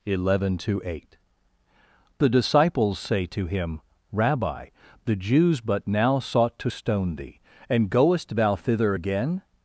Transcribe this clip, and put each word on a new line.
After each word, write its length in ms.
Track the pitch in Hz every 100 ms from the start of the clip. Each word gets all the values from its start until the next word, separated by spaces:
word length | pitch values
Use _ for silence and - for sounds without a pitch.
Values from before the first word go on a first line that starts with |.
Eleven 520 | - 95 92 98 95 90
to 240 | - 98
eight. 340 | 90 80 _ _ _ _ _ _ _ _ _ _ _ _
The 120 | 139
disciples 680 | 123 - 147 170 143 104 92
say 300 | - 104 90
to 180 | -
him: 360 | 87 95 85 78 _ _ _
Rabbi, 580 | 101 117 143 92 69 - _ - -
the 100 | -
Jews 460 | 101 98 139 175 147
but 260 | 110 101 -
now 320 | 104 120 135
sought 380 | - 127 117 -
to 120 | 123
stone 480 | - - 101 92 76
thee. 240 | 65 - _ - -
And 220 | 120 101
goest 440 | 123 156 180 -
thou 200 | 110 110
thither 400 | 101 - 113 107
again? 500 | 98 92 95 135 180 _ _